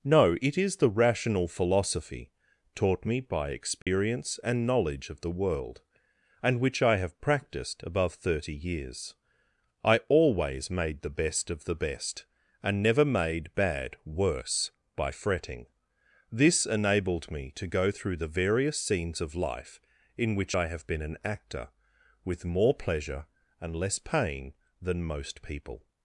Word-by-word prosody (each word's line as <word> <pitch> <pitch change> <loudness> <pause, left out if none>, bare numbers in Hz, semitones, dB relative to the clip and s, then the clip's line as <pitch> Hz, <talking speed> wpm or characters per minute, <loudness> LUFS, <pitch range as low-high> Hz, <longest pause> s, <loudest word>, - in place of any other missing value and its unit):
No, 140 - +7
it 140 +4 +1
is 190 0 +2
the - - +6
rational 110 -4 +3
philosophy 90 -9 0 0.4
taught 95 -2 +1
me 115 +3 +1
by 75 - -3
experience 100 - -1
and 120 0 0
knowledge 75 - 0
of - - -15
the 85 - -4
world, 95 +3 -3 0.6
and 125 0 +2
which 130 0 +1
I 115 -4 +6
have 90 -2 -5
practiced 145 0 -2
above 90 +1 0
thirty 75 - -3
years. 75 -5 -7 0.7
I 110 +1 +7
always 135 - +4
made 80 -5 -2
the - - -5
best 75 +2 -1
of - - -7
the - - -2
best, - - -5 0.4
and 100 +1 +1
never 115 +8 +6
made 80 - 0
bad 85 -9 0
worse 85 +6 0 0.2
by 70 - -2
fretting; - - -4 0.6
this 155 +9 +6
enabled 100 -5 +1
me 70 -3 -9
to 100 - -6
go 95 +3 +2
through 100 -4 -5
the 80 -1 -5
various 115 - +2
scenes 85 -2 -1
of 80 -1 -5
life 90 - -5 0.4
in 110 -3 0
which 95 0 -1
I 90 -3 +2
have 85 0 -9
been 80 -2 -4
an 80 +1 -7
actor, 105 0 -7 0.6
with 90 -1 -5
more 90 +1 +4
pleasure 75 0 -5 0.3
and 85 -1 -7
less 95 +4 -1
pain 65 -1 -2 0.3
than 90 -2 -2
most 75 -3 -7
people. 75 -1 -11
90 Hz, 150 wpm, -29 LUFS, 80-115 Hz, 0.7 s, No